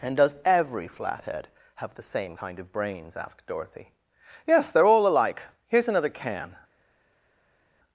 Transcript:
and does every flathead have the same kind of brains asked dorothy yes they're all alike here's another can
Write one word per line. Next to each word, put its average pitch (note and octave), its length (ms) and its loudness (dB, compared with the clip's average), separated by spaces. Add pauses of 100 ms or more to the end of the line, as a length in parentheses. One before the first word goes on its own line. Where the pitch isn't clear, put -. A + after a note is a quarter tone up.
and C3 140 -4
does C#3+ 160 6 (100)
every D3 440 0
flathead - 600 -8 (280)
have - 200 -12
the - 80 -16
same F#2 340 -8
kind F2+ 260 -12
of F2 100 -16
brains F#2+ 460 -8
asked - 300 -14
dorothy - 480 -10 (520)
yes D#4+ 240 2
they're E3 140 6
all G#3+ 240 6
alike B2 360 2 (240)
here's A#3 200 2
another F3 220 0
can F2+ 480 -8 (1400)